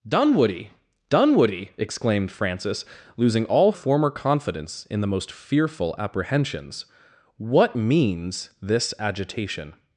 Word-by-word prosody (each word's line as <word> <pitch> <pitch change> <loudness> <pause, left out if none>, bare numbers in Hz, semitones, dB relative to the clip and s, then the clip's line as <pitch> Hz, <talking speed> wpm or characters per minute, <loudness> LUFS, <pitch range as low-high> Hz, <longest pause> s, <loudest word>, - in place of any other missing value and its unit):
"Dunwoodie! 290 0 +3 0.4
Dunwoodie!" 105 - +4
exclaimed 105 -3 -1
Frances, 95 -3 -4 0.3
losing 115 -1 +2
all 195 - +5
former 145 -3 +1
confidence 135 - -3
in 105 -1 -4
the 100 - -1
most 95 -1 -3
fearful 155 +3 -1
apprehensions, 105 - -3 0.5
"what 120 +3 +3
means 105 - 0
this 110 +4 0
agitation?" 100 0 -6
110 Hz, 100 wpm, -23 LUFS, 95-145 Hz, 0.5 s, all